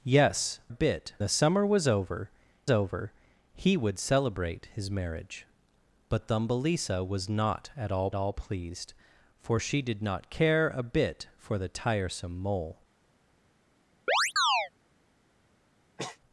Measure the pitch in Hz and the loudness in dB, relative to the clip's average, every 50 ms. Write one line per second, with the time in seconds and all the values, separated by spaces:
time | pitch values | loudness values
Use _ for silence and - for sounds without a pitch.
0 | _ 127 127 143 143 110 95 - - - - - _ - 117 - 160 139 98 78 | _ 6 6 6 6 6 2 0 -4 -4 -6 -10 _ -18 -2 0 2 2 2 0
1 | - - - _ 104 95 - - 151 156 180 202 208 202 208 202 156 135 107 101 | -6 -14 -6 _ -2 -2 2 4 4 4 4 4 2 2 2 2 4 4 2 2
2 | 92 - 87 90 - - _ _ _ _ _ _ _ - 123 104 101 92 - 90 | 0 -2 -6 -6 -6 -10 _ _ _ _ _ _ _ 2 4 4 4 0 -2 -6
3 | 110 104 _ _ _ _ _ _ _ _ _ - - 180 196 165 117 104 98 - | -6 -8 _ _ _ _ _ _ _ _ _ 0 2 4 4 4 2 0 -2 -2
4 | - - 135 139 139 123 95 92 90 85 85 85 - - - 117 98 98 101 98 | -2 2 2 2 2 0 -2 -2 -4 -4 -4 -8 -12 -12 -10 -8 -6 -4 -4 -2
5 | 90 85 80 80 - - - - - _ _ _ _ _ _ _ _ _ _ _ | -2 -4 -6 -8 -10 -12 -16 -18 -18 _ _ _ _ _ _ _ _ _ _ _
6 | _ _ 117 110 - - 113 110 113 113 123 123 135 160 175 156 - - 98 92 | _ _ -4 -4 0 0 0 0 2 2 0 0 2 0 0 0 0 -2 -2 -2
7 | 92 92 101 98 92 98 107 107 107 107 92 - - - - 143 107 98 95 95 | 0 -2 -2 -4 -2 -2 0 2 2 0 0 -2 -8 -14 -10 -8 -4 -2 0 0
8 | 95 98 - 98 98 101 101 - - - 104 92 87 85 87 - - - - _ | 0 0 -2 -2 -2 -2 -4 -6 -6 -6 -6 -6 -6 -8 -10 -12 -14 -16 -18 _
9 | - _ _ _ _ _ _ _ - - 117 110 - - - 160 131 123 113 101 | -20 _ _ _ _ _ _ _ -2 0 0 0 0 0 -2 -2 0 -2 -4 -2
10 | 107 104 95 87 - _ - - 160 156 156 160 160 - - 131 120 117 - 160 | -2 -4 -4 -4 -6 _ 0 2 2 4 4 4 2 0 0 -4 -6 -2 0 0
11 | 131 90 - _ - - _ _ - - 110 98 92 90 _ - - 120 110 104 | 0 0 -2 _ -16 -18 _ _ -6 -4 -4 -2 -2 -6 _ -4 -2 -2 0 0
12 | 95 85 - - - 87 87 90 95 101 101 92 80 80 87 _ _ _ _ _ | -2 -4 -6 -8 -8 -8 -8 -6 -4 -2 -2 -2 -4 -6 -10 _ _ _ _ _
13 | _ _ _ _ _ _ _ _ _ _ _ _ _ _ _ _ _ _ _ _ | _ _ _ _ _ _ _ _ _ _ _ _ _ _ _ _ _ _ _ _
14 | _ - - 932 - - - 1077 - - - 359 - - _ _ _ _ _ _ | _ -2 0 0 0 -2 -2 0 2 2 2 2 0 -4 _ _ _ _ _ _
15 | _ _ _ _ _ _ _ _ _ _ _ _ _ _ _ _ _ _ _ - | _ _ _ _ _ _ _ _ _ _ _ _ _ _ _ _ _ _ _ -10
16 | - - - _ _ _ | -10 -10 -10 _ _ _